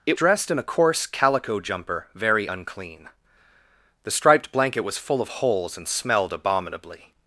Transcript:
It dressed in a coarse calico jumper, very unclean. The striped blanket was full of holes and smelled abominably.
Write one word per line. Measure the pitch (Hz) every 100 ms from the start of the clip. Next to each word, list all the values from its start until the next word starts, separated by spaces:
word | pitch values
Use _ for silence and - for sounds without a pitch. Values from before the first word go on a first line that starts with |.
It | -
dressed | - 170 202 -
in | 151
a |
coarse | - - 165 156
calico | - - 135 135 - 104
jumper, | 87 92 85 85 -
very | 92 110 107
unclean. | 92 92 87 - 87 78 71 _ _ _ _ _ _ _ _ _
The | -
striped | - 156 151 -
blanket | 135 135 120
was | 101 -
full | - 135
of | 110
holes | - 131 98 87 -
and | 82
smelled | - 123 110 92
abominably. | 82 98 98 87 82 85 85 _ _